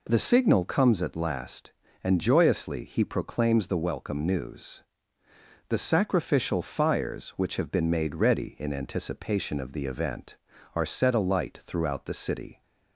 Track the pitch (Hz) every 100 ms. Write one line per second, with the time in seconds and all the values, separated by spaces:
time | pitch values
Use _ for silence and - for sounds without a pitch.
0 | - 117 - 247 254 107 87 - 131 95
1 | 80 82 82 67 64 - - _ _ _
2 | - 95 95 147 165 - - 69 58 -
3 | 101 95 - - 117 117 92 87 85 69
4 | - 73 80 92 58 57 - - _ _
5 | _ _ _ - - - _ 110 - 170
6 | 208 180 - 139 - 95 - - 156 107
7 | 60 55 - - 92 - 80 92 82 85
8 | 80 76 113 98 57 - 73 69 69 92
9 | - - - 101 - 73 65 71 67 65
10 | 78 60 - - _ - - 82 82 -
11 | 127 120 92 92 64 - - 87 78 69
12 | - 82 - 64 55 - _ _ _